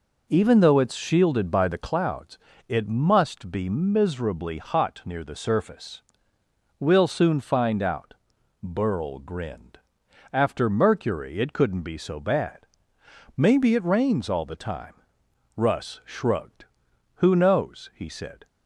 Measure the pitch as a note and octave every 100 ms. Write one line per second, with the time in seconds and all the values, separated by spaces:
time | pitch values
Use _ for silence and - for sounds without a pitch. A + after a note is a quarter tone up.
0 | _ _ _ D#3+ G#3 A#3 E3+ C#3 B2+ -
1 | - D#3+ F3+ B2 F#2 G2 F#2 F2 - D#3+
2 | E3 - - - _ _ _ A2+ G#2 A2+
3 | D#3+ G#3 D#3+ - F2+ G2 F#2 A2+ F#3+ G#3
4 | G#3 B2+ A2+ E2 E2+ D#2+ - D#3+ A#2 -
5 | F2+ E2+ D2+ D2 - A2 - - - -
6 | _ _ _ _ _ _ _ _ C#3+ F#3+
7 | F3 - E3+ D3+ - C3 A#2 G#2+ F#2+ D2
8 | _ - _ _ _ _ F#2+ E2+ G#2+ F#2
9 | D2+ C2+ C#2+ F2+ D#2+ B1 - - _ _
10 | _ _ - C3+ C#3 - A#2 G2+ G3 G#3+
11 | B2 E2 C2+ E2 C3+ - B2+ F#2 E2+ D#2+
12 | - D#2 E2 C#3+ G#2 - _ _ _ _
13 | _ - - - E3 C#4 B3+ A#3 F3 G3+
14 | C4+ F3 A2 F2+ D#2 F#2+ - D2+ A#1 _
15 | _ _ _ _ _ - A2+ D#2+ - -
16 | - - B2 F#2+ - _ - _ _ _
17 | _ _ F#3 F3+ F3+ F3+ E2 - - _
18 | D#2+ - D#2+ - - _